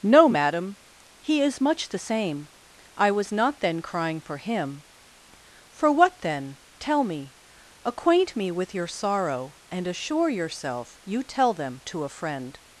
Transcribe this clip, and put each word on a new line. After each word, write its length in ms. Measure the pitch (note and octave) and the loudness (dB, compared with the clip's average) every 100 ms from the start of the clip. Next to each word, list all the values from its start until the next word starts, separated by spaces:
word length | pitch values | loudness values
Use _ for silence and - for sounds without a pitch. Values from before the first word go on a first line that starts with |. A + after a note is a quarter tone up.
"No, 240 | G3 C#4+ D#4+ | 8 8 8
madam, 500 | D#3+ D3 E3 F#3 G3 - - - - | 6 2 0 -6 -12 -20 -20 -20 -12
he 220 | - D4+ | -2 2
is 180 | C#4+ - | 2 2
much 280 | C#4 D#4+ - | 0 0 -4
the 100 | G3 | -8
same; 500 | - A3 G3 D3 D3+ - - - - - | -4 -2 -2 -6 -10 -20 -20 -20 -20 0
I 140 | G#3 | 2
was 200 | G3+ G3 | 2 -2
not 280 | G#3 B3 C#4+ | 0 0 0
then 240 | F#3 E3 | -2 -2
crying 360 | - F3 E3 D#3+ | -4 -4 -4 -6
for 180 | - C#3+ | -8 -10
him." 460 | - A3+ C#3 C#3+ - - - - - - - - - | -4 -4 -4 -8 -18 -20 -20 -20 -20 -20 -20 -20 -20
"For 220 | - D4+ | 0 2
what 300 | D4 F4+ - | 6 4 4
then? 360 | F3 C#3+ C3+ C#3 - - | -4 -4 -6 -14 -20 -12
tell 240 | - D4 | -2 0
me, 320 | A#3 D3+ C#3 - - - - - | 0 -4 -8 -18 -20 -20 -20 -8
acquaint 500 | A#3+ - E4+ F4 F#4 | -8 0 4 4 2
me 140 | A#3 F#3+ | -2 -4
with 220 | F3 F#3 | -2 -4
your 140 | F#3+ F3 | -4 -6
sorrow, 680 | - G3+ G3+ F3 B2+ C3 - - | -4 -2 0 0 -2 -6 -14 -10
and 160 | F#3 | -6
assure 420 | F3+ F3 - D4+ E4 | -6 -6 -2 0 0
yourself 680 | G#3+ D#3+ - C#3+ B2 A#2+ - | 0 -4 -6 -6 -6 -8 -16
you 160 | - A3+ | -6 -6
tell 320 | - - B3+ | -4 2 2
them 280 | E3+ C#3 B2+ | 2 -6 -8
to 180 | - F3 | -10 -6
a 60 | C#3+ | -6
friend." 500 | - D#3+ C#3 B2+ - - - | -6 -6 -6 -8 -14 -20 -20